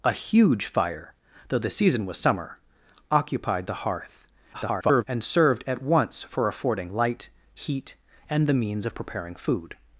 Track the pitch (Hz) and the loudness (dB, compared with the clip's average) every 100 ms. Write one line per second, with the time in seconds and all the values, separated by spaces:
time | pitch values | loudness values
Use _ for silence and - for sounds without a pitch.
0 | 127 107 - 220 208 107 - - 87 80 | 0 -2 2 6 6 4 0 -2 -2 -4
1 | 82 _ _ - - 123 107 - 202 123 | -14 _ _ -20 -4 -2 -2 2 4 4
2 | 95 85 147 98 82 - _ _ _ _ | -2 -4 -4 -6 -8 -16 _ _ _ _
3 | _ 151 - 127 - 92 95 101 - 87 | _ -2 0 -4 -2 -4 -4 -6 -4 -6
4 | - - _ _ _ - 107 101 - 135 | -8 -20 _ _ _ -8 -6 0 4 2
5 | 110 120 - 175 151 113 - 127 131 160 | 2 -2 0 4 4 2 -2 -6 0 2
6 | 110 - - - 107 - 131 101 90 101 | 2 -4 -4 0 0 0 -2 -2 -4 -2
7 | 120 120 - _ _ - - 135 - - | 0 -2 -12 _ _ -10 -6 -6 -6 -20
8 | _ - - 151 151 135 107 104 107 - | _ -20 -2 2 4 2 2 -2 -4 -6
9 | - 101 87 85 - 107 82 - _ | -8 -6 -8 -6 -2 -2 -2 -18 _